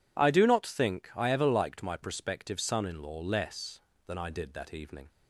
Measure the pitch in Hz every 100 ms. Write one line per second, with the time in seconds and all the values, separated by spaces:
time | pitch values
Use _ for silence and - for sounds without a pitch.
0 | _ - 143 156 226 233 - - 117 92
1 | - 95 120 135 147 113 80 - 95 85
2 | 95 - - 92 - 95 - 113 98 82
3 | 73 80 87 107 80 - - - _ _
4 | - 90 85 80 78 69 69 78 76 73
5 | 69 _